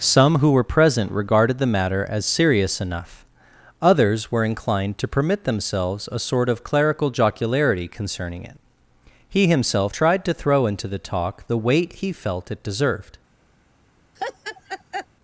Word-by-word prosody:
Some 140 +4 +6
who 150 +2 +5
were 130 -3 +5
present 125 - +3
regarded 110 +5 +2
the 135 - +1
matter 95 -3 0
as 105 -2 -3
serious 125 -14 +2
enough; 85 -3 -8 0.6
others 110 +1 +4
were 115 -2 +1
inclined 100 -2 -3
to - - -4
permit 180 +9 -1
themselves 100 -4 -3
a 120 - -4
sort 125 +1 -1
of 120 -1 -2
clerical 150 -1 +1
jocularity 115 -3 +1
concerning 90 -3 -8
it; - - -17 0.7
he 195 0 +3
himself 110 - +2
tried 165 - +2
to 170 -3 0
throw 140 -4 +2
into 100 -3 -4
the 100 0 -7
talk 90 0 -6
the 120 - -1
weight 145 +10 +1
he 195 -1 -5
felt 90 - -7
it - - -9
deserved. 110 +8 -3
115 Hz, 145 wpm, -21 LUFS, 100-145 Hz, 0.7 s, Some